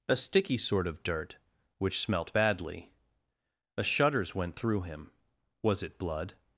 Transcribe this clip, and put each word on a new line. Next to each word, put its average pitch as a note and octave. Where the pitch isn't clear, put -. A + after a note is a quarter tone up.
A B2+
sticky D3
sort F#2+
of E2
dirt D#2+
which F#2+
smelt F2
badly. F2
A A2
shudders C#3
went F2
through A2
him. D#2+
Was G2+
it D#2+
blood E2